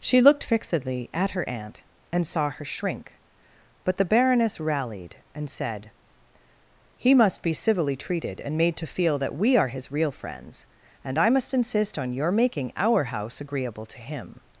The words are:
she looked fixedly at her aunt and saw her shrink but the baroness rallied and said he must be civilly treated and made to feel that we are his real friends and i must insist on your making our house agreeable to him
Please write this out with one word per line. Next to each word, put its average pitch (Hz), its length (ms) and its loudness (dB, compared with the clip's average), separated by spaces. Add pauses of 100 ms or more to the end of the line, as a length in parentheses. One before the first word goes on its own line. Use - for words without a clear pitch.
she - 160 6
looked 285 240 8
fixedly 131 680 -2
at 190 180 -2
her 180 160 -4
aunt 107 360 -8 (280)
and 180 140 0
saw 151 240 0
her 143 160 -8
shrink 139 480 -6 (720)
but 185 140 0
the 196 80 2
baroness 233 540 2
rallied 127 580 -4 (180)
and 147 120 -4
said 110 440 -6 (1040)
he 254 160 4
must 233 300 4
be 165 100 0
civilly 160 420 2
treated 127 460 -4
and 151 160 -4
made 165 200 2
to 160 100 -6
feel 160 320 0
that 131 160 -2
we 226 200 4
are 156 120 4
his 127 240 -8
real 147 200 0
friends 71 540 -12 (380)
and 135 160 -2
i 185 100 4
must 254 240 2
insist 220 460 0
on 127 140 -4
your 147 180 0
making 208 440 0
our 196 280 2
house 117 360 -6
agreeable 127 460 -6
to - 140 -14
him 120 420 -10 (180)